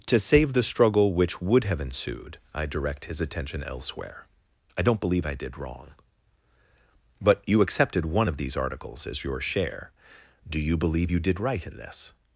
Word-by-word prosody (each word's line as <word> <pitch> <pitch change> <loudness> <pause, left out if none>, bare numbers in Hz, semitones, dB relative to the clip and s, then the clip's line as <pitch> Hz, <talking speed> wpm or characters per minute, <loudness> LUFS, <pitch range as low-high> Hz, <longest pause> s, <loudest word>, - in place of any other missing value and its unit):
To 120 - +6
save 145 +7 +6
the 125 -1 +3
struggle 105 -4 +5
which 90 0 0
would 120 +8 +4
have 95 -6 -2
ensued, 65 -2 -3 0.2
I 75 +1 -4
direct 75 -1 -5
his - - -4
attention - - -5
elsewhere. - - -5 0.5
I - - +1
don't 120 -2 +2
believe 90 -2 -1
I 70 -2 -4
did 65 - -10
wrong." 65 -2 -13 1.3
"But - - +4
you 105 +2 +4
accepted 90 -2 +2
one 105 +8 +1
of 80 - -2
these 65 -2 -4
articles 65 0 -6
as - - -2
your 65 -1 -5
share. - - -3 0.6
Do 80 - -4
you 80 +2 0
believe 85 +1 -1
you 90 - +1
did 95 +3 -1
right 125 -8 -3
in - - -14
this?" - - -8
85 Hz, 180 wpm, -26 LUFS, 75-105 Hz, 1.3 s, To